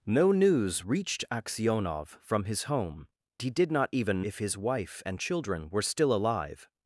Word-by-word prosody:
No 165 - +6
news 150 - +4
reached 140 - -1
Aksionov 110 -9 -2
from 105 -3 -1
his 105 -2 -2
home, 90 - -3 0.4
he 130 - -2
did 175 +6 +2
not 140 -4 +2
even 105 -6 0
if 100 -1 -5
his 105 -3 -1
wife 120 +7 -3
and 95 -1 -6
children 100 - -3
were 105 +1 0
still 150 +4 +3
alive. 110 +2 -1
110 Hz, 165 wpm, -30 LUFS, 95-130 Hz, 0.4 s, No